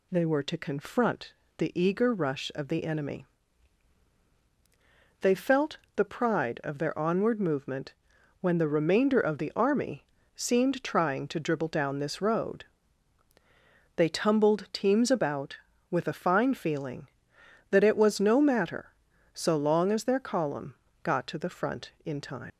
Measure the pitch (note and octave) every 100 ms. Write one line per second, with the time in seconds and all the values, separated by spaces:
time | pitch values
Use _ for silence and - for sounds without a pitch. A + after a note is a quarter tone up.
0 | _ F3 E3 D3+ C#3 D#3+ - C#3+ - -
1 | G#3+ - - _ _ - D#3+ - F#3 G3
2 | B3 G#3+ C#3+ C#3 - - C#3 E3 - D#3
3 | C#3+ - C#3 _ _ _ _ _ _ _
4 | _ _ _ _ _ _ _ _ _ _
5 | _ _ F#3+ F#3 - C4+ D4+ - _ -
6 | G3 - A#3+ F#3+ A#2+ A#2+ - C#3+ D#3+ -
7 | D#3+ F3+ G#3+ G#3+ F3+ D3 - C3 - _
8 | _ _ _ _ F#3 F3 D#3 D3+ D3+ G3+
9 | C4+ B3+ - D3 D#3 - B3 C4+ - C#3+
10 | _ _ _ - - A#3+ C4 B3+ - F#3+
11 | D#3+ C3+ C#3+ E3 D3 D3+ D#3+ E3 C#3 C#3
12 | D3 - G3+ G#3+ - - - _ _ _
13 | _ _ _ _ _ _ _ _ _ -
14 | D#3+ - G#3+ G#3+ G#3+ G#3+ - - G3+ G#3
15 | A#3+ B3+ D3 C#3+ C#3+ - _ _ _ F3
16 | D#3+ D3 F#3 F#3+ C4 B3+ E3+ C#3+ C#3 B2
17 | C#3 _ _ _ - - _ G3 G#3 G#3+
18 | G#3+ G#3 G3+ B3 D4 A#3+ E3+ - - _
19 | _ _ _ - - D#3 D3 E3 F#3 A3
20 | - C4 - G3 D3+ C3 - - _ _
21 | - C3+ - D#3 F3 - C#3+ C3 - _
22 | - D3 - D#3 A#2+